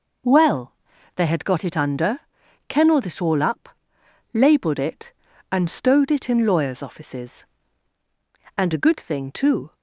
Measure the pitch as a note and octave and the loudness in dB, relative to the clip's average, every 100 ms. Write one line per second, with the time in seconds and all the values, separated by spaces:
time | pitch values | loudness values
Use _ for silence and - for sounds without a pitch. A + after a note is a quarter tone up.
0 | _ _ A#3+ C#4+ D#4+ C#3+ B2 _ _ _ | _ _ 2 4 4 0 -6 _ _ _
1 | _ - E3 E3 - F#3 F3+ D#3+ C#3+ C#3+ | _ -4 -2 -2 -2 -2 -2 -2 -2 -2
2 | E3+ C4 _ _ _ _ _ C#4+ D#4+ D#4 | -2 -4 _ _ _ _ _ 2 4 2
3 | F3+ - E3+ D#3 D#3+ - - _ _ _ | -2 -4 -2 0 0 -4 -16 _ _ _
4 | _ _ _ A3 C4+ D4+ E3 C#3 C#3 _ | _ _ _ 2 4 4 0 -2 -6 _
5 | - _ _ _ _ F#3 F3 - B3+ C#4+ | -20 _ _ _ _ -2 0 0 2 2
6 | C4+ D4 - A#3 A3 F3 C#3 B2+ C3+ - | 2 -2 0 0 2 2 0 -6 -12 -12
7 | - B2+ B2 - _ _ _ _ _ _ | -12 -10 -10 -14 _ _ _ _ _ _
8 | _ _ _ _ - - F3+ D#3 D4+ D#4+ | _ _ _ _ -12 -4 -4 0 0 -2
9 | - C#3+ C3+ - C#4+ G#3+ C#3+ _ | -6 -6 -6 -2 0 -2 -6 _